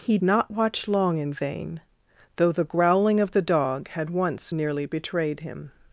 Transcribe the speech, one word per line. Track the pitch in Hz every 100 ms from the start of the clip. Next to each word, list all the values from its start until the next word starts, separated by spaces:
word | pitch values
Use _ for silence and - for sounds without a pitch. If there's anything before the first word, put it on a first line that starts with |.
He | - 208
not | 180 214 -
watch | 208 220 - -
long | 202 185 160
in | 147
vain, | 143 143 151 160 165 _ _ _ _ _
though | - 175
the | 165 151
growling | 170 175 185 214 214
of | 196
the | 202
dog | 175 160 135 131 -
had | 175 156
once | 175 180 123 -
nearly | 160 151 147 143
betrayed | 160 - 175 156 147
him. | 156 143 147 _ -